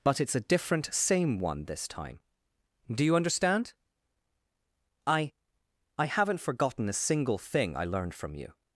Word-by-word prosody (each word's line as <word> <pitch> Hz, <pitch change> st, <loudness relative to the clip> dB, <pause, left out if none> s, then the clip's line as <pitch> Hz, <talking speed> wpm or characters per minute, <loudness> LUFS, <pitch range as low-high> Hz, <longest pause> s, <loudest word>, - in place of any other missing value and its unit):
But 140 Hz, 0 st, +3 dB
it's 145 Hz, -4 st, 0 dB
a 130 Hz, -, +1 dB
different 170 Hz, -, +1 dB
'same 170 Hz, -, +3 dB
one' 75 Hz, -5 st, -4 dB
this -, -, -6 dB
time. -, -, -11 dB, 0.7 s
Do 120 Hz, +5 st, 0 dB
you 160 Hz, +2 st, +5 dB
understand? 185 Hz, +6 st, +2 dB, 1.3 s
I 155 Hz, -2 st, +2 dB, 0.7 s
I 150 Hz, -, +2 dB
haven't 205 Hz, +3 st, +1 dB
forgotten 130 Hz, -7 st, -1 dB
a -, -, -4 dB
single 140 Hz, +5 st, +1 dB
thing -, -, -1 dB
I 85 Hz, -, -2 dB
learned 85 Hz, -1 st, -4 dB
from 75 Hz, -, -9 dB
you. 70 Hz, -, -12 dB
145 Hz, 150 wpm, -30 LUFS, 105-170 Hz, 1.3 s, you